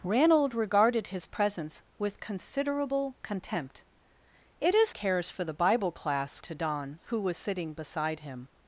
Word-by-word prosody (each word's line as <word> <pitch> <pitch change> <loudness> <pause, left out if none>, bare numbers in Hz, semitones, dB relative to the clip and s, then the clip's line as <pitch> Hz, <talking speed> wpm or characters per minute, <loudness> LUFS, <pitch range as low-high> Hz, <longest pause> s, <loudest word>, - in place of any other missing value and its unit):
Ranald 280 - +5
regarded 220 0 +4
his 185 -3 -6
presence 185 -7 -2
with 205 -1 -3
considerable 275 +5 -2
contempt. 175 -8 -5 0.8
"It 360 - +4
is 445 0 +6
cares 185 -3 0
for 180 - -4
the 160 -2 -5
Bible 180 +3 +3
class, 140 -4 -3
to 165 - -8
Don, 150 -1 -3
who 230 -2 -2
was 180 -4 -1
sitting 175 -4 -4
beside 155 0 -3
him. 130 -4 -11
190 Hz, 145 wpm, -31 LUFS, 155-230 Hz, 0.8 s, is